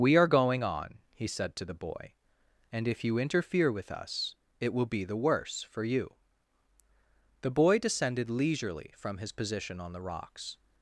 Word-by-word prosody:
"We 140 +6 +9
are 175 - +11
going 130 -6 +5
on," - - -4
he - - -5
said - - -4
to - - -5
the - - -8
boy, - - -10 0.6
"and 115 +1 -3
if 115 0 -1
you 115 0 +2
interfere 170 +2 +3
with 100 -4 -7
us - - -4 0.2
it 120 0 0
will 125 -1 +1
be 110 -4 -3
the 105 +3 -5
worse 110 - +1
for 110 - -6
you." 125 +3 -1 1.3
The 130 - -1
boy 165 - +7
descended 125 - 0
leisurely 125 - -1
from 100 -2 -7
his 110 +1 -7
position 100 -4 -5
on 85 0 -10
the 90 - -9
rocks. 90 -1 -9
120 Hz, 180 wpm, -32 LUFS, 110-140 Hz, 1.3 s, are